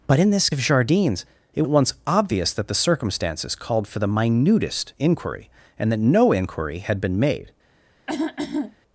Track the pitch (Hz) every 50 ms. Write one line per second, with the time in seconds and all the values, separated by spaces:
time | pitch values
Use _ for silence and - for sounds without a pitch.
0 | _ - 135 139 185 208 202 196 - - 160 139 120 - 147 131 123 110 160 202
1 | 196 143 95 82 - _ _ _ _ _ _ 143 156 127 147 147 131 - - -
2 | _ 135 160 202 214 185 113 92 85 - - - 104 - 104 - - 175 170 139
3 | 131 98 - - 98 85 80 - - - - - - - 117 110 107 - - 107
4 | 104 98 104 107 113 117 117 117 131 180 226 190 98 73 - - - - _ _
5 | 135 160 170 - - 85 58 - - _ _ - - _ _ - 110 113 113 107
6 | 110 120 165 214 247 233 139 92 92 - - - 80 73 76 90 101 - 107 98
7 | 101 95 90 98 131 147 101 52 - - _ _ _ _ _ _ _ _ _ _
8 | _ - 311 262 320 294 - - 294 - - 302 240 208 _ _ _ _